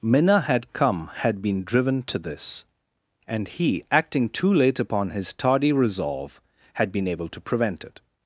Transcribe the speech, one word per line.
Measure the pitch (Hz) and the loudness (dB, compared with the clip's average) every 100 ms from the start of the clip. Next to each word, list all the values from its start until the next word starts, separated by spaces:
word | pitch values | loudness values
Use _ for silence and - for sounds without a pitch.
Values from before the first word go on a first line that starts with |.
Minna | 113 131 175 202 | 4 4 6 4
had | 147 123 - | 2 -2 -2
come | - 135 90 82 | 0 2 2 -6
had | - 120 101 | -2 -2 0
been | 101 98 | -2 -2
driven | 90 120 127 131 | 0 0 2 -2
to | 127 101 | -4 -6
this; | 85 73 - - _ _ _ _ _ _ - | -6 -8 -10 -10 _ _ _ _ _ _ -8
and | 110 101 | -6 -6
he, | - 170 92 - | -2 0 0 2
acting | 147 - 139 117 | 2 2 -2 -2
too | - 190 | 0 2
late | 190 131 131 | 4 4 2
upon | 113 104 98 | -2 -2 -2
his | 98 92 | -4 -6
tardy | - 127 135 147 | -2 0 2 2
resolve, | 143 120 95 73 67 71 - _ _ _ | 2 2 0 -4 -6 -8 -16 _ _ _
had | - 104 | -2 -2
been | 98 95 | 0 -2
able | 82 82 | -2 -6
to | - | -10
prevent | - 120 113 87 | -4 0 0 -2
it. | - - _ _ | -12 -18 _ _